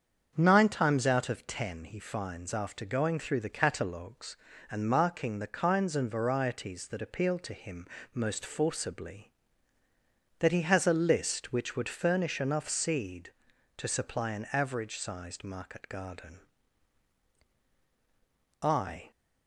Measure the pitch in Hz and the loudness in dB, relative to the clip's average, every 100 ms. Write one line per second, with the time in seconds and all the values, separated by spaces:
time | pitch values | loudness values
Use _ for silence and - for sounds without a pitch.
0 | _ _ _ - 175 202 214 - 156 143 | _ _ _ 4 8 10 8 4 4 4
1 | 127 127 - 110 - - 107 82 82 101 | 4 2 2 -6 -6 -6 -6 -6 -10 -12
2 | - 113 95 85 87 110 101 - 101 127 | -6 -6 -4 -6 -6 -4 -6 -8 -4 0
3 | 160 165 - 135 104 - 151 - 98 87 | 0 -2 0 -2 -2 2 2 2 -4 -4
4 | 90 123 - - - - - 107 107 131 | -12 -14 -16 -16 -20 -20 -10 -4 2 4
5 | 170 175 123 104 104 - 175 196 190 147 | 2 0 -6 -4 -6 -2 2 2 0 0
6 | 123 113 120 135 127 - 101 87 - 104 | 0 0 0 2 0 -2 -8 -10 -10 -8
7 | 107 - 180 180 - 104 - 87 90 - | -8 0 0 0 -6 -12 -10 -12 -14 -18
8 | - 123 110 98 - - 156 - - 85 | -8 -2 -2 -2 -8 0 0 0 -6 -6
9 | 85 95 - _ _ _ _ _ _ _ | -12 -12 -20 _ _ _ _ _ _ _
10 | _ _ _ _ 165 175 160 190 185 165 | _ _ _ _ 4 4 4 6 6 4
11 | 170 117 - - - 120 - - 120 - | 4 4 2 -6 -2 -2 -2 -4 -4 0
12 | 170 185 165 - 135 151 - - - 156 | 2 2 0 -2 0 0 -2 -2 0 0
13 | 95 90 87 _ _ _ _ - - - | -2 -10 -16 _ _ _ _ -8 -4 -4
14 | - - 113 104 110 139 139 127 110 - | -2 -2 -2 -4 -2 0 0 -2 -4 -8
15 | - 92 87 - 101 92 90 - - 98 | -8 -8 -10 -12 -8 -8 -10 -14 -10 -10
16 | 95 87 82 90 _ _ _ _ _ _ | -8 -12 -16 -20 _ _ _ _ _ _
17 | _ _ _ _ _ _ _ _ _ _ | _ _ _ _ _ _ _ _ _ _
18 | _ _ _ _ _ _ 151 147 95 82 | _ _ _ _ _ _ 2 2 0 -8
19 | - _ _ _ | -14 _ _ _